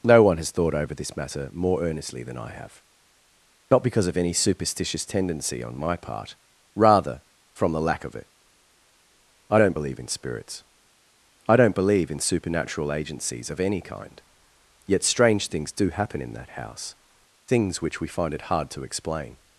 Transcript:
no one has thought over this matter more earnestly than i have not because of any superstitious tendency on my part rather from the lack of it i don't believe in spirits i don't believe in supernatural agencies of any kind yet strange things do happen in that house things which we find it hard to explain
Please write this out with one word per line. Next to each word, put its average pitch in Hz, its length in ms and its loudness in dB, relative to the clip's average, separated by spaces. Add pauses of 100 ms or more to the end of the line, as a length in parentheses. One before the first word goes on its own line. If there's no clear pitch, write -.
no 117 200 10
one 92 140 6
has 80 140 -6
thought 82 220 0
over 73 220 -4
this - 200 -10
matter 69 380 -8
more 90 300 -2
earnestly 76 400 -6
than 60 140 -12
i - 140 -12
have - 300 -18 (880)
not 135 140 6
because 113 240 2
of 90 100 -2
any 87 160 0
superstitious - 720 -2
tendency 80 580 -4
on 62 160 -10
my 82 180 -2
part - 400 -12 (360)
rather 98 480 6 (300)
from 87 220 0
the 78 80 0
lack 80 240 -2
of 60 100 -12
it 55 120 -14 (1200)
i 107 80 6
don't 104 200 6
believe 69 260 -6
in 60 80 -14
spirits - 560 -10 (840)
i 113 100 8
don't 117 180 6
believe 95 360 2
in 76 80 -6
supernatural 82 720 -4
agencies 73 600 -8
of 78 100 -6
any 95 220 -2
kind - 400 -16 (640)
yet 95 180 2
strange 113 440 2
things 78 220 -6
do 95 200 0
happen 95 320 -6
in 58 100 -10
that 60 240 -14
house 55 380 -12 (520)
things 104 360 2
which - 180 -6
we 82 60 -4
find 80 260 -4
it - 160 -10
hard 78 220 -2
to 69 120 -10
explain 69 540 -8 (220)